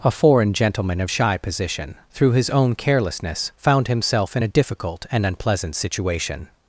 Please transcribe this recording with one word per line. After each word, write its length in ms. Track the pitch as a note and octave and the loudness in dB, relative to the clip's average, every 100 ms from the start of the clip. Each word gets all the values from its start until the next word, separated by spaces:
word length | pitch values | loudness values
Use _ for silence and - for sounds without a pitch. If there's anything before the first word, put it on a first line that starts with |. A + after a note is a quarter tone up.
A 60 | B2+ | 0
foreign 440 | - D#3+ C3 G#2 | 4 4 6 4
gentleman 460 | G2+ A2 - F#2+ F2+ | 2 0 0 -2 -2
of 120 | F#2 | -2
shy 280 | - A2+ F#2 | 0 0 0
position, 600 | G#2+ E2+ F2+ - D2 - _ | -6 -6 -6 -6 -10 -14 _
through 180 | - C3+ | 0 2
his 180 | A#2+ - | 4 2
own 260 | C#3 B2+ A#2 | 2 2 0
carelessness, 720 | - C#3 F#2+ - - - - _ | 0 0 0 -4 -8 -6 -8 _
found 320 | D3+ C#3 A#2+ | 2 2 2
himself 480 | A#2 - A#2 G2 B2 | -2 0 0 0 -2
in 80 | |
a 60 | A2 | 2
difficult 600 | D3 C3+ - F2+ E2 - | 2 0 -4 -8 -8 -4
and 160 | A#2+ | 0
unpleasant 520 | G2 F#2 - G2 F2 - | 0 -2 -2 -2 -4 -6
situation. 720 | F2+ - F#2 E2+ - C#2 D2 _ | -6 -4 -2 -4 -6 -8 -12 _